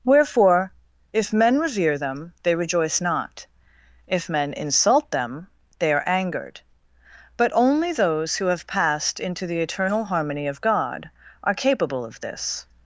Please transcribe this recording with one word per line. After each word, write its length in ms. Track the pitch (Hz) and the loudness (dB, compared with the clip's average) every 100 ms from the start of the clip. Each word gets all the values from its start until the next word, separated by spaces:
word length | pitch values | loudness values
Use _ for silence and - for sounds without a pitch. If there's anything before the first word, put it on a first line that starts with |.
Wherefore, 680 | 247 285 294 - 196 180 190 - _ _ _ | 6 6 6 6 6 6 0 -12 _ _ _
if 180 | 214 208 | -2 0
men 280 | 214 226 269 | 4 4 4
revere 400 | 320 214 160 143 | 0 0 0 0
them, 340 | 139 135 170 _ | -4 -6 -12 _
they 140 | 175 | 0
rejoice 440 | 170 170 175 160 - | 0 0 0 0 -2
not. 440 | 175 151 - - - _ _ _ _ _ - | -2 -2 -4 -14 -20 _ _ _ _ _ -4
If 220 | 180 - | -4 -2
men 220 | 156 143 | -2 -2
insult 580 | - 151 - 202 262 - | -4 -2 0 4 4 2
them, 360 | 139 120 139 180 _ _ _ | -4 -4 -10 -16 _ _ _
they 160 | 160 | 0
are 80 | 143 - | 2 0
angered. 540 | 185 185 147 65 - _ _ _ _ _ - - - | -2 -2 -6 -10 -18 _ _ _ _ _ -20 -20 -2
But 140 | 240 | 0
only 400 | - 254 302 339 | 4 4 2 0
those 440 | 311 185 156 160 - | 0 0 0 -4 -2
who 80 | 190 | -2
have 180 | 175 | -2
passed 540 | - 196 165 151 - - | -4 0 0 0 -4 -6
into 260 | 185 180 | -8 -6
the 140 | 180 170 | -4 -4
eternal 460 | 165 - 190 214 | -4 -2 -2 -2
harmony 420 | 202 175 151 147 143 | -2 -2 -2 -4 -6
of 120 | 139 | -2
God 520 | 220 202 127 135 160 _ - _ | 0 0 -2 -8 -14 _ -20 _
are 100 | - | -4
capable 500 | 196 262 269 151 131 | 0 0 2 -2 -2
of 160 | 117 - | -8 -10
this. 440 | 104 - - - - _ | -12 -8 -8 -8 -12 _